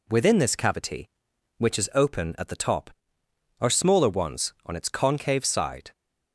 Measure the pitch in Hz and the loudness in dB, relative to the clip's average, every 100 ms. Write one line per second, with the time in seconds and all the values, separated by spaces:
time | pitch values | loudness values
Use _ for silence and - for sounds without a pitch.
0 | _ 113 160 226 120 - 107 - - 76 | _ 2 4 4 2 2 0 0 -8 -10
1 | - _ _ _ _ _ 117 - 101 139 | -14 _ _ _ _ _ -2 0 -2 2
2 | 139 - 82 - - 87 - 85 - - | 0 0 -6 -6 -8 -4 -2 -2 -4 -20
3 | _ _ _ _ _ _ 120 - 175 190 | _ _ _ _ _ _ 0 2 4 4
4 | 127 95 80 62 - _ - 85 - - | 4 2 -4 -4 -8 _ -10 -8 -6 0
5 | 135 143 - 135 - - 76 65 - _ | 0 0 -2 -2 -2 -2 -4 -8 -18 _
6 | _ _ _ | _ _ _